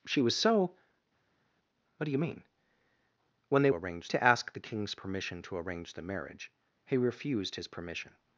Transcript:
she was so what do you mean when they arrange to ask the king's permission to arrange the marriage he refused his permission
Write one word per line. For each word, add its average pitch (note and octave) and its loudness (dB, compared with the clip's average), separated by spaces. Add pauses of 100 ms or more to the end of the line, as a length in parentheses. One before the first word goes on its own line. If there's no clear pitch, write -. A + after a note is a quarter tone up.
she - 2
was A#2 4
so G#3+ 4 (1200)
what D3+ -4
do D3+ -4
you C3+ 0
mean D3+ -4 (1040)
when C#3 6
they C#3+ 6
arrange E2+ -4
to - 0
ask A#2+ 4
the G#2+ -12
king's G#2 -6
permission F#2+ -6
to F#2 -10
arrange E2+ -6
the - -12
marriage E2+ -8 (360)
he C#3 0
refused B2 -2
his F2+ -10
permission - -12 (240)